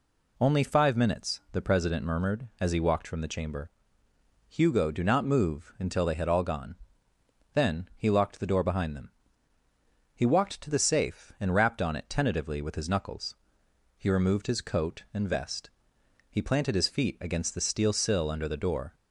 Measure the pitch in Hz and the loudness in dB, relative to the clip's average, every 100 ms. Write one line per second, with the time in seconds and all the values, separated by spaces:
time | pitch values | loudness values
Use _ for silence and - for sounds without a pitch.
0 | _ _ _ _ 131 147 135 151 147 117 | _ _ _ _ 2 2 2 4 4 4
1 | 117 - - - _ 95 - 95 85 82 | 2 0 -6 -8 _ -6 2 2 2 -2
2 | 78 82 95 110 127 _ 90 85 82 80 | -2 -2 -2 -4 -8 _ 0 2 2 0
3 | - 82 78 - 78 73 73 _ _ _ | -2 -6 -6 -6 -6 -8 -10 _ _ _
4 | _ _ _ _ _ - 165 113 78 78 | _ _ _ _ _ 0 2 4 0 0
5 | 87 131 139 139 87 73 - - 92 92 | 2 2 2 2 2 -2 -10 -6 -4 0
6 | 85 80 82 87 87 76 64 - - _ | 0 0 2 2 0 -6 -8 -16 -20 _
7 | _ _ _ _ _ - 123 80 92 - | _ _ _ _ _ 0 0 -2 -8 -4
8 | 110 101 98 - 92 95 87 92 82 71 | 2 2 2 -4 0 0 0 -2 -4 -6
9 | 67 _ _ _ _ _ _ _ _ _ | -14 _ _ _ _ _ _ _ _ _
10 | _ _ 120 165 202 - - 147 - 156 | _ _ 4 4 2 -6 -4 0 2 2
11 | 90 - - - 95 92 113 - 85 76 | 0 -6 -20 -4 0 4 4 2 -2 -2
12 | - - 143 80 73 73 76 85 78 98 | -4 0 0 0 -4 -6 -4 -6 -2 -2
13 | - - - - _ _ _ _ _ _ | -2 -10 -12 -12 _ _ _ _ _ _
14 | 101 95 92 98 - 120 - 92 80 - | 2 4 4 2 0 -6 -2 -2 -2 -6
15 | - 104 101 78 69 - - _ _ _ | -10 -4 -2 -4 -4 -12 -14 _ _ _
16 | _ _ _ 104 - 135 139 98 - - | _ _ _ -6 0 0 0 0 0 0
17 | 113 - 87 82 85 - - - 107 104 | -2 -4 -4 -4 -4 -4 -4 0 0 0
18 | - 98 78 78 78 76 92 73 69 _ | 0 0 0 -4 -4 -2 -2 -2 -6 _
19 | _ | _